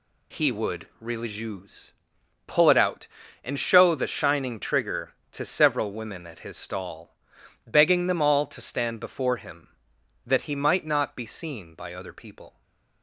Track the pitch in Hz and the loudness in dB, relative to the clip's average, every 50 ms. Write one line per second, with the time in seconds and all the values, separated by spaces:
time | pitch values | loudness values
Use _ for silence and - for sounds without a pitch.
0 | _ _ _ _ _ _ - - 156 143 110 104 110 98 87 85 - - _ _ | _ _ _ _ _ _ -4 0 0 0 2 2 0 0 -2 -4 -8 -16 _ _
1 | 110 117 120 113 117 110 104 104 113 113 104 92 98 95 - - - - _ _ | -8 -6 -6 -4 -4 -6 -6 -6 -6 -6 -6 -8 -12 -16 -18 -18 -18 -18 _ _
2 | _ _ _ _ _ _ _ _ _ - - 175 170 156 131 123 107 101 - - | _ _ _ _ _ _ _ _ _ -2 2 6 6 8 8 6 4 2 0 -6
3 | - _ - - - - - _ - - 143 131 - - - 180 185 175 165 131 | -18 _ -20 -20 -20 -20 -20 _ -8 -6 -6 -4 0 6 8 8 8 8 6 2
4 | 123 107 - - - 143 147 143 135 127 117 101 - - 151 139 113 104 90 85 | -2 -4 -2 0 2 2 2 2 -2 -4 -6 -6 -4 0 0 0 0 0 -6 -6
5 | 82 - _ _ _ _ - - 123 - - - 156 139 113 127 110 104 98 110 | -8 -10 _ _ _ _ -8 -8 -8 -6 2 4 4 4 4 0 -4 -2 -4 -6
6 | 110 110 98 90 87 85 82 - - 104 92 - - - 110 98 92 90 82 78 | -6 -6 -8 -8 -10 -14 -14 -12 -12 -10 -10 -10 -8 -4 -4 -4 -4 -4 -8 -10
7 | 87 _ _ _ _ _ _ - - - - _ _ - 113 151 156 156 180 175 | -14 _ _ _ _ _ _ -20 -20 -20 -20 _ _ 2 4 4 4 6 2 0
8 | 175 180 180 170 151 147 147 143 147 143 - - - - - 135 120 117 117 110 | 2 0 0 2 4 4 4 4 2 -2 -6 -10 -10 -6 -4 -2 -2 -2 -4 -6
9 | 113 110 - - 131 127 123 110 107 98 82 85 - _ _ _ _ _ _ _ | -8 -10 -6 0 0 0 0 0 -4 -14 -14 -14 -20 _ _ _ _ _ _ _
10 | _ _ _ _ _ - 135 127 - - 147 139 143 147 175 190 - 156 151 147 | _ _ _ _ _ 0 0 0 0 -2 -4 0 2 2 0 0 -2 -2 -2 -2
11 | 143 - _ - 117 - - - - 160 143 110 87 80 80 - 87 87 87 90 | -2 -2 _ -10 -8 -8 -8 -8 -6 -6 -8 -8 -10 -14 -14 -12 -10 -8 -8 -8
12 | 92 90 82 - - 110 - - 87 - _ _ _ _ _ _ _ _ _ _ | -10 -10 -12 -12 -16 -16 -14 -14 -18 -20 _ _ _ _ _ _ _ _ _ _